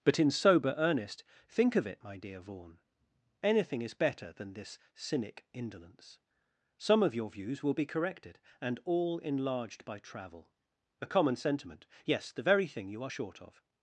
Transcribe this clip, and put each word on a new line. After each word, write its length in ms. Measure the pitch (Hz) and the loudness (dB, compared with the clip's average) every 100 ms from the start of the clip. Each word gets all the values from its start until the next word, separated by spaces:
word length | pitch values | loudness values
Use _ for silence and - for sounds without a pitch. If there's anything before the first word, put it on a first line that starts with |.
But 160 | - 139 | 4 6
in 120 | 147 | 4
sober 420 | - 202 175 135 147 | 6 6 6 4 0
earnest, 460 | 160 143 104 - _ - _ | 0 0 -4 -12 _ -20 _
think 280 | - 240 | 2 2
of 100 | 233 | 2
it, 180 | 104 - | -2 -10
my 140 | 104 98 | -14 -12
dear 220 | 101 95 | -10 -12
Vaughan. 400 | 92 95 85 85 _ _ _ _ _ _ | -12 -12 -14 -20 _ _ _ _ _ _
Anything 380 | 202 220 - 127 | 2 2 2 -4
is 120 | 117 | -4
better 400 | - 156 - 90 | 0 0 0 -14
than 200 | - 98 | -12 -12
this 240 | 98 - - _ | -10 -14 -16 _
cynic 520 | - - 147 104 - _ | -14 -4 -4 -4 -10 _
indolence. 680 | 127 117 92 87 - - - _ _ _ _ _ _ | -10 -10 -10 -18 -20 -20 -20 _ _ _ _ _ _
Some 260 | - 220 | 4 6
of 100 | 185 | 6
your 160 | 113 107 | 0 -6
views 320 | 101 98 135 | -8 -8 -2
will 120 | 143 | 0
be 120 | 135 | 0
corrected, 540 | 143 165 180 175 87 - _ _ | -2 -2 -2 -6 -18 -20 _ _
and 200 | 127 120 | -6 -4
all 340 | - 175 170 170 | 0 0 0 -2
enlarged 680 | 156 139 135 127 113 - | -4 -2 -2 -4 -6 -12
by 140 | - 104 | -12 -12
travel. 500 | - 110 92 82 - _ _ _ _ _ | -12 -14 -14 -16 -20 _ _ _ _ _
A 40 | |
common 300 | 127 196 147 | 0 4 4
sentiment. 500 | 123 151 143 87 78 - - | 2 0 -2 -4 -18 -20 -10
Yes, 260 | - 123 - | 0 0 -2
the 120 | - | -2
very 240 | 120 202 185 | 4 4 4
thing 200 | - 98 | -6 -8
you 160 | 107 | -8
are 80 | 131 | -8
short 320 | - 101 - | -6 -8 -8
of. 200 | 90 _ _ _ | -20 _ _ _